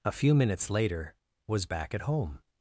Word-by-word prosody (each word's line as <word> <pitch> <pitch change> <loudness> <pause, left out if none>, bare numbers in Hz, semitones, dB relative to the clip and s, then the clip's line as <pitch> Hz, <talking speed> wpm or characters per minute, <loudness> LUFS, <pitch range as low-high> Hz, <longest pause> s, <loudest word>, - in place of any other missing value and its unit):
A - - 0
few 145 +2 +4
minutes 105 -10 +3
later, 85 -8 -1 0.3
was 105 -4 -1
back 85 -1 -6
at 105 - -4
home. 125 - -3
100 Hz, 185 wpm, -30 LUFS, 85-115 Hz, 0.3 s, few